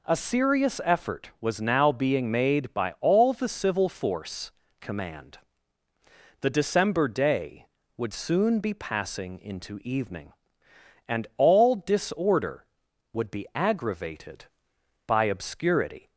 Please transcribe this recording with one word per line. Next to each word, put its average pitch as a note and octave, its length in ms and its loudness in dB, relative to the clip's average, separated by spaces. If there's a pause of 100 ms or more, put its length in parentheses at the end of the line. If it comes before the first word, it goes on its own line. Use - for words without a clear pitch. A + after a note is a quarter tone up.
A E3 100 2
serious C4+ 680 0
effort - 460 -2 (120)
was A2 200 -2
now C3 300 4
being C3 400 0
made C3 420 0
by F#2 280 -2
all G#3+ 320 4
the A#3+ 160 -4
civil F#3+ 380 0
force - 640 -6 (300)
command. E2 580 -8 (1040)
The C3+ 100 0
December E3 580 2
day G2 580 -2 (300)
would A#2 160 -4
soon G#3+ 460 0
be G#3 160 -4
passing F#2+ 640 -6
into G2+ 440 -10
evening, G#2 500 -6 (760)
and A2+ 180 -2 (100)
all G3+ 380 6
disorder F3+ 920 -2 (460)
would A2+ 180 -4
be G2+ 240 -8
aggravated F#2 920 -4 (600)
by A2 180 4
obscurity. G#2 920 -2